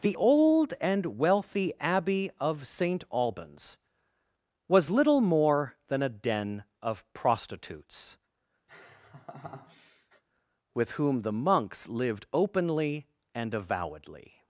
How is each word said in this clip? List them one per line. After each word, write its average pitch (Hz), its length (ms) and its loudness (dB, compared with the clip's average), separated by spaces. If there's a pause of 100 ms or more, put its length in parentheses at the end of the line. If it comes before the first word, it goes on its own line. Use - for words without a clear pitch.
The 208 160 0
old 311 640 4
and 175 380 -2
wealthy 185 640 2
Abbey 190 580 0
of 147 260 -2
Saint 180 380 -2 (100)
Albans 95 640 -4 (920)
was 170 200 4
little 285 300 4
more 151 580 2 (100)
than 139 160 -2
a 135 60 0
den 104 540 -4 (180)
of 113 320 -6
prostitutes, - 1040 -4 (2500)
with 120 180 0
whom 139 300 0
the 107 120 -2
monks 127 520 0
lived 127 460 -4
openly 156 760 -2 (300)
and 113 180 -4
avowedly. 85 840 -6 (140)